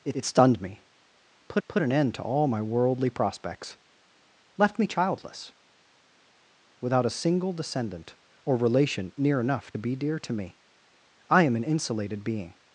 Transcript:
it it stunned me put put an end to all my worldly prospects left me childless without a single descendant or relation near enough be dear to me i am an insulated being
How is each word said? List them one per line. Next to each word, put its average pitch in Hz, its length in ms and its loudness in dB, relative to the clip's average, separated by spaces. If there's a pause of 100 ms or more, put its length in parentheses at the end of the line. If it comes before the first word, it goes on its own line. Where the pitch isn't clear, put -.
it 143 140 -4
it 127 140 -6
stunned 127 340 6
me 95 240 -12 (640)
put - 200 -2
put - 160 -2
an 127 100 0
end 135 220 2
to - 80 -10
all 143 260 -2
my 107 140 -2
worldly 123 480 0
prospects - 680 -4 (760)
left 208 240 2
me 202 80 2
childless - 640 -4 (1300)
without 127 260 2
a 113 120 -2
single 180 340 0
descendant 117 640 -8 (300)
or 139 100 2
relation 120 600 2
near 143 240 2
enough 123 360 -4
be 117 180 -4
dear 147 220 -4
to 131 160 -8
me 98 240 -8 (720)
i 175 140 8
am 127 120 4
an 113 80 0
insulated 107 600 -2
being 104 320 -6 (200)